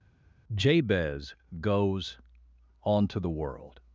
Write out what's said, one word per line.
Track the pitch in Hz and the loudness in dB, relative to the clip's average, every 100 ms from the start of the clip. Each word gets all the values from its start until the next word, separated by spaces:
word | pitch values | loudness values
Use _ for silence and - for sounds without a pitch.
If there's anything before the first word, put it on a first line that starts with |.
| _ _ _ _ _ | _ _ _ _ _
JABEZ | 104 135 165 117 95 78 71 73 - _ 85 | 0 4 4 4 2 0 -4 -10 -20 _ -6
GOES | 104 101 101 95 - - - - - _ _ _ | 0 2 2 0 -6 -14 -20 -20 -20 _ _ _
Onto | 104 104 101 104 | 0 2 2 0
THE | 87 | -4
WORLD. | 78 73 64 - - _ | -2 -6 -8 -16 -20 _